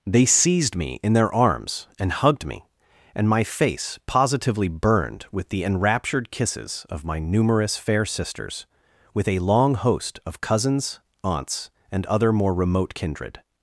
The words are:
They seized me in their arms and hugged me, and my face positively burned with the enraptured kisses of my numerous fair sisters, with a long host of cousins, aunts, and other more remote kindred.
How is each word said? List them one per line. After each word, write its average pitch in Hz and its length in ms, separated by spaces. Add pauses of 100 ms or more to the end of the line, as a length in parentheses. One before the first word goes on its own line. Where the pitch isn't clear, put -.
They 117 200
seized 170 500
me 71 280
in 107 100
their 113 200
arms 92 540 (120)
and 95 120
hugged 139 340
me, 62 200 (480)
and 107 160
my 110 140
face - 640
positively 127 600
burned 80 640
with 95 180
the 95 140
enraptured 104 680
kisses - 580
of 76 160
my 80 140
numerous 107 580
fair 107 280
sisters, - 600 (480)
with 104 140
a 95 120
long 117 360
host 107 500
of - 160
cousins, 131 580 (240)
aunts, 82 460 (220)
and 95 160
other 110 240
more 98 220
remote 90 420
kindred. 69 480 (220)